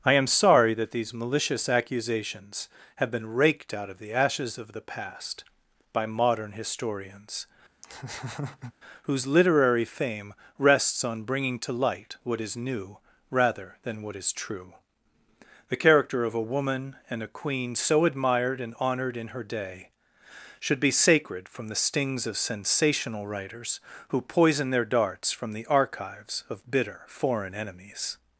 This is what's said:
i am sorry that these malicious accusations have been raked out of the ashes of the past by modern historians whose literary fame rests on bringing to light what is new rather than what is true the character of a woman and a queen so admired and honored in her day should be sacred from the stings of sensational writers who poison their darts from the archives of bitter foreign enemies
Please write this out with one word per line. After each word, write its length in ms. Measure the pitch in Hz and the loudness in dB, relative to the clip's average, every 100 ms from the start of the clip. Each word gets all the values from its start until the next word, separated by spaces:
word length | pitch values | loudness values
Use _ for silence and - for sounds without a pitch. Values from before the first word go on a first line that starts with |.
i 100 | 131 | 6
am 120 | 139 | 4
sorry 480 | 131 - 202 147 113 | 4 4 8 8 6
that 180 | 110 110 | 2 -2
these 220 | 120 107 | -4 -6
malicious 560 | 117 117 143 - 127 - | -6 -2 -2 0 -4 2
accusations 960 | 120 117 123 113 113 104 - 98 101 - - - | 0 0 -6 -2 -4 -4 -12 -14 -14 -14 -18 -20
have 160 | - 120 | -4 -2
been 160 | 117 110 | -2 -4
raked 440 | 117 156 147 - | 2 2 2 -8
out 180 | 104 101 | -8 -8
of 100 | 95 | -12
the 140 | 107 | -6
ashes 440 | 120 139 - 123 113 | 0 0 0 -6 -8
of 140 | 107 | -12
the 100 | 110 | -14
past 640 | - - 98 - - - - _ _ _ _ | -12 -10 -10 -12 -12 -14 -16 _ _ _ _
by 140 | 117 110 | -4 -2
modern 460 | 110 120 110 107 | 2 2 2 -4
historians 920 | 101 110 - 117 101 98 101 104 - - _ _ _ - - 120 - 127 - 143 - 120 _ - - | -8 -8 -6 -6 -6 -10 -18 -14 -14 -14 _ _ _ -20 -14 -12 -10 -10 -8 -10 -10 -16 _ -20 -12
whose 220 | - 135 127 | -4 -2 4
literary 600 | 156 180 151 127 120 113 | 6 6 6 6 4 0
fame 480 | - 135 107 101 - - - | -4 -4 -4 -10 -16 -20 4
rests 480 | 139 135 - - 123 | 6 6 4 -2 -4
on 180 | 113 | -4
bringing 340 | 110 135 135 123 | -4 -2 -2 -4
to 120 | - | -4
light 460 | 120 131 92 - - | 0 0 0 -10 -10
what 180 | 120 113 | -4 -2
is 160 | 107 117 | -4 -6
new 400 | 127 120 95 104 _ _ _ | -6 -6 -8 -16 _ _ _
rather 480 | 127 123 107 92 - | 2 2 2 -12 -10
than 180 | 123 107 | -10 -8
what 160 | 104 98 | -8 -6
is 160 | 92 | -6
true 400 | - - 101 90 - _ _ _ _ _ _ - - _ | -8 -8 -10 -10 -20 _ _ _ _ _ _ -20 -20 _
the 80 | 127 | 4
character 480 | 165 151 - 127 117 | 8 8 6 -2 0
of 80 | |
a 80 | 113 | -2
woman 560 | 110 139 139 131 135 131 _ | -2 -2 -2 -4 -8 -14 _
and 140 | 117 | -8
a 40 | 107 | -8
queen 480 | - 147 135 123 120 | -8 -6 -4 -4 -4
so 280 | - 156 | 2 4
admired 560 | 165 135 131 123 123 131 | 4 2 2 2 0 -4
and 140 | 117 113 | -8 -2
honored 380 | 131 127 131 120 | -2 0 -4 -6
in 120 | 113 | -8
her 160 | 123 | -10
day 460 | 104 113 95 92 - _ _ _ - - - - | -6 -6 -6 -10 -20 _ _ _ -20 -20 -20 -10
should 200 | - 139 | -2 2
be 120 | 139 | 2
sacred 560 | - - 156 - 92 92 | 4 6 6 4 -12 -10
from 200 | - 110 | -12 -8
the 80 | 104 | -4
stings 500 | - 147 139 131 113 | -2 -2 -2 -4 -4
of 120 | 101 | -6
sensational 880 | - 104 95 - 156 143 - 110 101 | -6 -4 -2 2 2 0 -4 -8 -6
writers 520 | 101 95 117 117 - - - - | -8 -8 -10 -10 -10 -12 -20 -4
who 140 | 131 | -4
poison 480 | - - 165 147 131 | 0 4 6 4 0
their 160 | 127 110 | 0 2
darts 460 | 123 101 90 - | 2 2 -2 -8
from 200 | - 117 | -6 -8
the 140 | 107 113 | -8 2
archives 760 | 143 131 - 98 101 - - - | 2 2 -4 -12 -12 -12 -12 -10
of 200 | 107 - | -12 -2
bitter 320 | 131 107 - - | -2 -2 -8 -18
foreign 460 | - 139 117 95 | -4 0 0 -4
enemies 640 | 101 107 90 98 - - - _ | -6 -8 -10 -18 -10 -10 -10 _